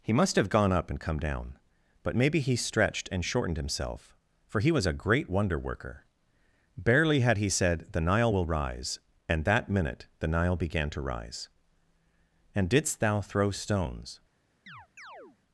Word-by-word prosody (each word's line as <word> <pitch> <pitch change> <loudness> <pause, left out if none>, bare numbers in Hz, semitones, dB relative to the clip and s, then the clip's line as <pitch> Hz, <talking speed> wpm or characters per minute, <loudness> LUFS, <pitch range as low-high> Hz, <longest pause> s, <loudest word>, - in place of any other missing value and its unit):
"He 110 - -2
must 190 - +4
have 100 - +3
gone 105 -1 +4
up 90 -3 0
and - - -6
come 80 -2 -4
down, 65 -4 -6 0.5
but - - -3
maybe 145 +8 +4
he 130 -3 0
stretched 115 0 +1
and 90 -2 -3
shortened 90 -4 -1
himself, 65 -3 -6 0.3
for - - -2
he 160 - +4
was 150 -6 +2
a 80 - +1
great 70 - +1
wonder 95 -3 0
worker. 60 -2 -10 0.7
Barely 145 - +5
had 120 -3 +4
he 105 -1 0
said, 85 -3 +1
'The 90 - -2
Nile 110 +7 +3
will 95 -3 +1
rise,' 70 -7 -4 0.3
and 80 -2 0
that 100 - +2
minute 80 -11 -2
the 85 - -3
Nile 85 +3 +1
began 85 -4 -2
to - - -7
rise." 65 -3 -8 1.0
"And 95 -4 0
didst 145 +2 +3
thou 105 -2 +2
throw 100 0 0
stones 85 - -4
90 Hz, 165 wpm, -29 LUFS, 75-110 Hz, 1.0 s, Barely